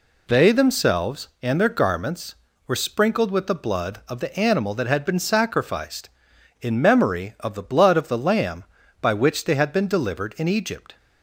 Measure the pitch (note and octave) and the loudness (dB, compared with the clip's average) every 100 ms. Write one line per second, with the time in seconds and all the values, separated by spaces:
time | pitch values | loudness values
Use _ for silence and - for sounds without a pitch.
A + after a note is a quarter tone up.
0 | _ _ - A#2+ F3+ A#3+ C4+ - C3 F2 | _ _ 0 6 6 6 2 2 0 0
1 | F#2 D3 - _ - D#3+ G3+ - G#2 E2+ | -2 -8 -16 _ -4 0 0 2 0 2
2 | G#2+ F3 - - _ _ - B2+ - - | -4 -8 -12 -18 _ _ -6 -4 -4 0
3 | A3 A3 A3 F#3+ F#3+ F#3 A#2 F#2 F2 G#2 | 0 2 0 -2 -2 -4 -2 -2 -4 -10
4 | - B2 D#3 - A3+ F3+ G2+ A2 A#2+ C#3+ | -12 -8 -6 -2 0 0 0 -4 0 0
5 | C#3+ F3+ - G#3+ A3+ D#3+ - D#2+ D2+ - | 0 -4 0 0 0 -2 -4 -8 -8 -14
6 | - _ _ _ _ _ A#2+ A2+ E3+ B3+ | -16 _ _ _ _ _ -4 2 4 4
7 | C#3+ F2 G2 - A2 G2+ F2+ C3 G3 E3 | 2 0 -6 -8 -8 -8 -2 4 4 4
8 | D3 A#2 D3+ G#3+ G2 E2+ - _ _ _ | 0 -2 0 0 -2 -6 -16 _ _ _
9 | A#2+ G#2+ C#3 - - C#3 D3 F#3+ G3 F#3+ | -2 2 2 0 -2 0 0 0 0 0
10 | A2+ E2+ G#2 - D#3+ G#3+ - D#2 - - | -2 -4 -8 -4 -2 -2 -4 -12 -12 -20
11 | _ _ | _ _